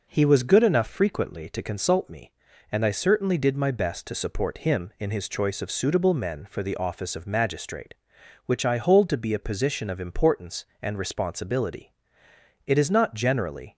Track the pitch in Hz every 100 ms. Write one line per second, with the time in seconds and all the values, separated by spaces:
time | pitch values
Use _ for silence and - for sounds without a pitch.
0 | _ - 147 139 127 196 226 135 110 -
1 | 202 - 104 82 80 - - 101 - 185
2 | - 76 - _ _ _ _ 107 110 101
3 | 180 208 196 175 135 135 139 120 87 -
4 | - - 87 - 92 - 160 120 90 _
5 | 101 107 - - 101 - - - 135 175
6 | 185 160 90 76 92 - 98 - 92 -
7 | 90 82 90 107 113 87 - 76 - -
8 | _ _ - - - 123 123 120 175 196
9 | 196 131 110 104 - 101 139 - 101 90
10 | 87 - 160 - 85 - - _ 110 104
11 | 92 - 92 - 92 127 101 - - _
12 | _ _ _ _ _ _ - 139 147 214
13 | 226 107 123 131 87 71 64